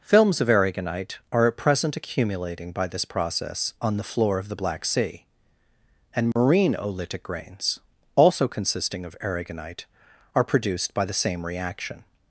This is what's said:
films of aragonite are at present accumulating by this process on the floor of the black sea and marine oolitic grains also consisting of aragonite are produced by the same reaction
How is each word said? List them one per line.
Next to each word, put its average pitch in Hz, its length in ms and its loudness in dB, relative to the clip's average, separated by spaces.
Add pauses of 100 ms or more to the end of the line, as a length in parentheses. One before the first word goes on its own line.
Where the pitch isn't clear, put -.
films 208 400 4
of 117 80 2
aragonite 95 680 2 (120)
are 117 160 4
at 113 80 0
present 147 400 2
accumulating 90 760 -4
by 92 140 -2
this 92 180 -6
process - 760 -4
on 107 140 0
the 101 80 -4
floor 101 360 2
of 98 100 -8
the 104 60 -6
black 92 280 -4
sea - 420 -4 (880)
and 117 220 0
marine 143 380 4
oolitic 92 500 -6
grains - 560 -8 (360)
also 151 320 6
consisting 92 580 -4
of 82 160 -12
aragonite 87 640 -6 (500)
are - 80 4
produced 107 500 0
by 101 120 0
the 98 80 -8
same 87 320 -4
reaction 90 580 -8 (280)